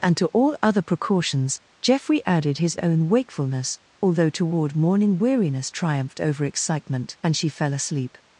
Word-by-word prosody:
And 180 -4 +3
to 180 - +2
all 275 - +2
other 215 -1 +4
precautions, 165 -6 -1 0.2
Geoffrey 275 +4 +2
added 155 -5 +1
his 170 0 0
own 165 -2 +1
wakefulness, 140 - -1 0.2
although 175 -4 +3
toward 160 -2 -1
morning 190 +5 +3
weariness 190 - 0
triumphed 145 -5 -3
over 150 -1 -1
excitement 140 -3 -3
and 160 -3 +2
she 160 0 0
fell 145 0 -2
asleep. 135 -2 -4
165 Hz, 150 wpm, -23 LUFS, 145-190 Hz, 0.2 s, other